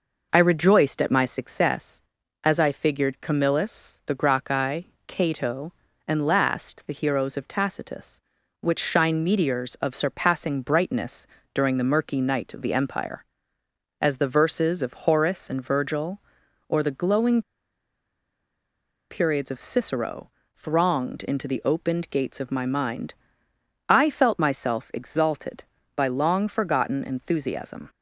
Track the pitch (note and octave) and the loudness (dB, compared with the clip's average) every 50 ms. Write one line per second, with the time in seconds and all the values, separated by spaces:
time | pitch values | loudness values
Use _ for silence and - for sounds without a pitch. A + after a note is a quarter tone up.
0 | _ _ _ _ _ _ - E3+ F3 F3 F3 D3+ D#3+ F#3 G#3 G3 D3+ C3+ - - | _ _ _ _ _ _ 6 6 6 6 4 4 6 6 8 8 6 4 2 -2
1 | C#3 - C3 C3 C3 B2 - - - - - - F3 D3 B2+ - - - - - | 0 2 4 2 2 2 -2 -6 -8 -8 0 2 2 2 2 -2 -8 -16 -20 -20
2 | _ _ _ _ _ _ _ _ - D#3 D#3 D#3+ D#3+ D3 C3+ - - D#3 D3 C3+ | _ _ _ _ _ _ _ _ 2 2 4 4 2 2 0 0 -2 -2 0 2
3 | C#3 C3+ C3+ _ - - D3+ C#3+ C#3 C#3 C#3 D3+ F#3+ A3+ - - - - - _ | 0 -2 -2 _ -4 -2 0 2 2 2 2 0 -2 -4 -8 -14 -16 -16 -16 _
4 | _ - C#3+ - - C#3+ C3 C3 _ - C#3 C3+ C3+ C3+ C#3+ E3+ F#3 _ _ _ | _ -6 -4 0 2 2 2 2 _ -2 -2 0 0 -2 -4 -6 -8 _ _ _
5 | _ - - - F#3 E3 D#3 - C#3 A#2+ A#2+ C3 D3 F3 _ _ _ _ _ _ | _ -12 -2 -2 0 0 0 -2 -4 -4 -4 -4 -8 -10 _ _ _ _ _ _
6 | _ - D#3 D3+ D3 D3 F3 G3+ C#3+ B2+ - - - - - - _ - C#3+ - | _ -2 -2 0 2 2 2 2 2 0 -2 -4 -8 -14 -16 -14 _ -10 -8 -4
7 | - D3 C#3+ C#3 C3+ C3+ - C#3 C#3 - - G3+ G2+ G2 - - - - - - | -2 0 0 0 -2 -2 -4 -8 -10 -6 -4 -4 -4 -4 -4 -10 -12 -12 -12 -12
8 | - - - _ _ _ _ _ _ _ _ _ - E3+ E3 - - - - F3 | -14 -20 -20 _ _ _ _ _ _ _ _ _ -2 -2 -2 0 -2 0 2 2
9 | D#3+ D#3+ D#3+ D#3+ D#3+ F3 G#3 G3 E3 C3+ B2 B2 B2 B2+ - _ - C3+ - - | 2 4 2 0 2 2 2 2 2 0 0 -2 -4 -8 -6 _ -6 -6 -4 -4
10 | - C3+ _ - - F3+ F3 - - D#3 C#3+ C3+ B2+ - D3 E3 F#3 - B2+ A2+ | -4 -4 _ 0 0 0 0 2 -2 -4 -4 -4 0 0 0 0 2 0 -2 -4
11 | F2 - - - - _ - _ _ _ _ C#3 C#3 C3+ C3 B2+ B2 B2+ C#3+ D#3 | -4 -6 -10 -14 -18 _ -20 _ _ _ _ 0 0 2 2 0 0 2 0 0
12 | D3 - C#3+ C3+ C3 C3 C3+ B2 F#2 - - - - A2 E2 B2+ C#3 - - - | 0 0 -2 -2 0 0 -2 -2 -4 -6 -12 -6 -4 -2 0 0 -2 -2 -4 -6
13 | - - - - _ _ _ _ _ _ _ _ _ _ _ _ _ _ _ _ | -6 -6 -10 -14 _ _ _ _ _ _ _ _ _ _ _ _ _ _ _ _
14 | - D3 C3+ C3 D3 C3 B2 D3+ D#3 D#3+ - - D#3+ D#3+ F3 F3 C#3 A#2+ - - | -2 -2 0 0 -2 2 4 2 2 2 2 0 0 0 0 -2 -4 -6 -6 -2
15 | - E3 D#3+ D#3 D#3 E3+ F#3+ - - - C3+ C3 B2 - C#3 C#3+ C#3+ - D#3 D3 | 0 2 2 4 2 0 -2 -6 -8 -8 -8 -8 -4 -2 -2 -2 0 -2 -4 -4
16 | D3+ E3+ G3 - _ _ _ _ _ _ _ _ _ _ D#3 D3+ D3 D3 C3+ - | -4 -6 -8 -12 _ _ _ _ _ _ _ _ _ _ -2 0 0 -2 -2 -2
17 | F3+ F#3 G3+ G#3+ A3+ A#3+ A#3+ A#3 - _ _ _ _ _ _ _ _ _ _ _ | 0 0 2 2 2 4 2 2 0 _ _ _ _ _ _ _ _ _ _ _
18 | _ _ _ _ _ _ _ _ _ _ _ _ _ _ _ _ _ _ _ _ | _ _ _ _ _ _ _ _ _ _ _ _ _ _ _ _ _ _ _ _
19 | _ _ - - F3 D#3+ D3+ C#3+ C3+ - C3+ - - - - B3 - - C#3 A#2+ | _ _ -2 0 2 2 2 0 -2 -4 -8 -10 -10 -2 -2 -2 -2 0 -4 -4
20 | A2+ - - - - _ _ _ _ _ _ _ - D#3 D3+ E3 F3 F#3 D#3+ C3+ | -4 -6 -8 -12 -16 _ _ _ _ _ _ _ -6 0 2 4 4 4 2 0
21 | B2+ - - - - - C#3 C3+ - C3 C3+ - - B2 D3+ E3 _ E3+ E3+ E3+ | -2 -4 -6 -8 -6 -4 -4 -4 -4 -4 -6 -2 0 0 0 0 _ -2 -2 -2
22 | E3 _ - C#3 C3+ B2 - - C3+ B2+ C3+ C3 B2+ B2+ C3+ C#3+ C3+ A#2+ A#2 - | -4 _ -2 -2 -2 -2 -6 -10 -8 -6 -4 -4 -2 -2 -2 -2 -2 -2 -4 -6
23 | - - - _ _ _ _ _ _ _ _ _ _ _ _ _ _ - F3+ A3+ | -10 -12 -12 _ _ _ _ _ _ _ _ _ _ _ _ _ _ 4 6 6
24 | D4 D#4 - - C4+ A#3+ - - D#3+ D3 C3+ - - B2+ A#2 G#2+ - - - B2 | 6 2 4 4 2 4 4 2 0 0 0 0 -2 -2 -2 -2 -4 -6 -10 -10
25 | B2+ - - D#3 D#3+ D#3 D3+ - - - - - - _ _ _ _ _ _ - | -10 -4 0 0 2 2 0 -4 -8 -12 -12 -12 -20 _ _ _ _ _ _ -2
26 | C#3 C3 B2+ C3+ D3 E3 F3+ F#3+ G#3 G3+ - - G#3 D#3+ D3+ C3 - - C#3 C#3 | 0 0 0 2 2 2 2 2 0 0 -2 -2 0 2 2 0 2 0 -2 -4
27 | - - C3 B2+ _ - E3+ D#3 C#3 A#2+ D#2+ - - - - - D#2 - _ _ | -2 -4 -6 -6 _ -2 -2 -2 0 -4 -6 -6 -8 -10 -12 -14 -14 -16 _ _